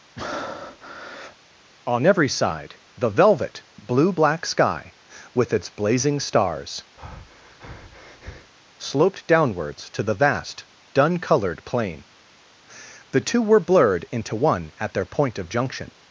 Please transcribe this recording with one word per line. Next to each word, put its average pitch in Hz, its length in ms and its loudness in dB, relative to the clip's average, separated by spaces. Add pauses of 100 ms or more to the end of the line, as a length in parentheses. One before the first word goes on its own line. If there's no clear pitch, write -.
(1800)
On 120 220 0
every 180 220 4
side 82 500 -4 (180)
the 117 140 0
velvet, 156 540 2 (120)
blue 143 360 0
black 156 340 0
sky, 95 480 0 (400)
with 120 180 2
its - 180 -2
blazing 127 520 0
stars, 85 640 -2 (1900)
sloped - 480 0
downwards 101 680 0
to - 120 -4
the 104 120 0
vast, 113 500 -2 (280)
dun 165 260 2
coloured 101 440 0
plain. 95 400 -4 (1080)
The 131 80 2
two 240 200 0
were 214 200 6
blurred 127 500 4
into 117 240 -4
one 107 460 -2
at 107 140 -6
their 98 100 -2
point 131 340 -2
of 90 80 -8
junction. - 460 -6 (180)